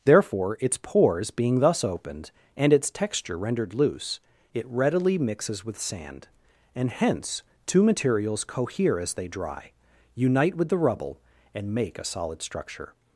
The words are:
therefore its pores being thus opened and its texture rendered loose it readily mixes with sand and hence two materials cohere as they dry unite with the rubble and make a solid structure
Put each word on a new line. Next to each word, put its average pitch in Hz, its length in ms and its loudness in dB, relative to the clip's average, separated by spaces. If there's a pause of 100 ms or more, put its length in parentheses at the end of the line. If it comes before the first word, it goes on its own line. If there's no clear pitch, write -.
therefore 110 540 6
its 127 180 0
pores 110 540 2
being 123 280 2
thus 160 240 4
opened 82 480 -6 (240)
and 143 160 4
its 139 180 6
texture - 480 -6
rendered 98 360 -4
loose 110 460 -2 (340)
it 120 140 -6
readily 165 520 0
mixes 107 460 -4
with 110 140 -10
sand 71 500 -10 (460)
and 123 160 -2
hence - 520 -2 (220)
two 185 180 4
materials 107 640 0
cohere 127 540 -2
as 87 160 -6
they 90 140 -8
dry 85 440 -10 (420)
unite 131 400 2
with 165 140 -2
the 190 80 0
rubble 98 440 -2 (340)
and 104 180 -6
make 113 240 -4
a - 80 -12
solid 82 380 -6
structure - 500 -12 (240)